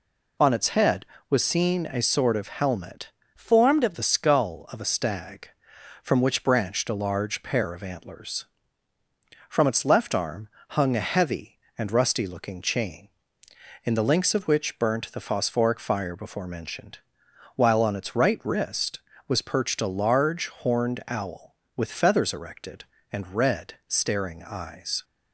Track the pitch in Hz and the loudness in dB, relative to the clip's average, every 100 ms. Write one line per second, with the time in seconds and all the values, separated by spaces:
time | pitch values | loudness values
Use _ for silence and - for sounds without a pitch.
0 | _ _ _ _ 139 117 - 214 196 95 | _ _ _ _ 4 4 0 2 2 2
1 | - - _ 135 - 170 175 180 160 127 | -6 -20 _ 0 2 0 0 0 -2 -2
2 | - - 127 107 98 - 143 110 85 - | 0 2 2 2 -4 -2 0 0 -6 -14
3 | - _ _ _ - 226 247 311 233 - | -18 _ _ _ 4 6 6 4 0 -2
4 | - - 156 143 101 80 - 104 107 - | -4 0 4 4 2 -6 -12 -8 -4 -2
5 | 117 95 85 95 - _ _ - - - | -2 -2 -8 -16 -20 _ _ -20 -20 -20
6 | - 131 131 - - 127 92 - - 104 | 2 4 4 2 2 2 2 -4 -4 -2
7 | 101 98 107 - - 135 90 87 95 87 | -2 -2 -2 -6 -2 -2 -2 -6 -10 -10
8 | - - - - - _ _ _ _ _ | -14 -16 -10 -12 -12 _ _ _ _ _
9 | _ _ _ - - - 143 - 135 185 | _ _ _ -20 -4 2 4 2 4 2
10 | - 101 80 82 107 _ _ - 135 120 | 4 -2 -2 -8 -14 _ _ 2 2 2
11 | 92 180 156 90 - _ _ - 104 113 | 0 0 0 -2 -8 _ _ -6 0 2
12 | 127 - 95 90 - 90 - 131 104 76 | 2 0 -4 -6 -12 -8 -4 -2 -4 -8
13 | - _ _ _ - - - - - 113 | -20 _ _ _ -20 -20 -20 -8 -2 0
14 | 110 170 185 208 175 151 - - 113 113 | 4 2 2 -2 2 0 0 -2 0 0
15 | - 113 - 101 - - 113 117 - 98 | -6 -10 -4 -2 0 2 2 0 -2 -2
16 | 92 87 104 - 90 87 80 - 98 - | -2 -8 -10 -8 -8 -8 -10 -12 -14 -20
17 | _ _ _ _ - - 117 113 113 101 | _ _ _ _ -14 4 4 6 2 0
18 | - 113 156 226 - 202 131 101 - - | -4 2 2 2 -2 -2 -2 -4 -6 -8
19 | _ - _ 123 - 135 123 - 104 95 | _ -20 _ -2 0 -2 -2 -2 -2 0
20 | 107 127 151 170 - - 131 120 120 123 | 2 4 2 -2 -8 -4 0 0 0 -4
21 | - 117 98 - - _ _ - 113 - | -6 -6 -6 -10 -20 _ _ -6 -4 2
22 | 175 208 101 78 82 - - 76 - _ | 2 4 0 -4 -12 -14 -16 -16 -20 _
23 | _ 101 90 98 131 85 87 - _ - | _ -8 -6 0 0 0 -8 -20 _ -4
24 | - 101 92 82 82 101 85 - - - | -2 -2 -2 -8 -10 -10 -10 -12 -10 -10
25 | - _ _ | -10 _ _